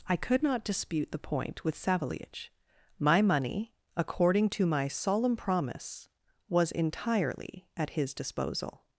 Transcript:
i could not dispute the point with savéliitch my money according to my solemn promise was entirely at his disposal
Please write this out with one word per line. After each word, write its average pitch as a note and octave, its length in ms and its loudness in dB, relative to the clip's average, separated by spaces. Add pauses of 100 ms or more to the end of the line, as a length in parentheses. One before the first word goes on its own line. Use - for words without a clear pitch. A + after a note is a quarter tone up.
i F#3 80 2
could C4 280 0
not C4+ 220 0
dispute - 480 -2
the D#3+ 60 -4
point - 460 -4
with D#3+ 120 0
savéliitch - 720 -4 (500)
my D#3 240 6
money F3+ 520 0 (220)
according F#3 540 2
to F#3+ 160 0
my C#3+ 220 0
solemn A3+ 480 0
promise - 720 -4 (400)
was E3+ 240 4
entirely - 960 -2 (100)
at - 140 -2
his C#3 220 -2
disposal - 720 -6 (140)